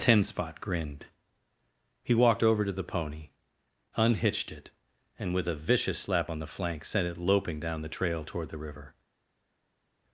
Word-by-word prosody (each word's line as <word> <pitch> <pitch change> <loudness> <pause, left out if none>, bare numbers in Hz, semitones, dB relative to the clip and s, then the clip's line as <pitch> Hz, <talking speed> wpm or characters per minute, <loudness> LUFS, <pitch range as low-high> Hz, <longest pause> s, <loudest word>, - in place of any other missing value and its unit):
Ten 115 -4 +7
Spot - - -5
grinned. 80 -5 -4 1.0
He 120 - +3
walked 120 -1 +6
over 110 -2 +5
to 100 - 0
the 95 0 -4
pony, 80 -4 -5 0.7
unhitched 110 -4 +2
it, - - -14 0.5
and 90 - -2
with 90 -1 0
a 85 - +1
vicious 75 0 +2
slap - - 0
on 80 -2 -4
the 80 - -6
flank 85 -2 -4
sent 100 -4 +1
it 85 -1 -4
loping 90 -2 +2
down 80 -1 -3
the 80 - -6
trail 85 -1 -1
toward 80 +1 -5
the 75 -1 -9
river. 75 -2 -11
85 Hz, 165 wpm, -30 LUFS, 80-100 Hz, 1.0 s, Ten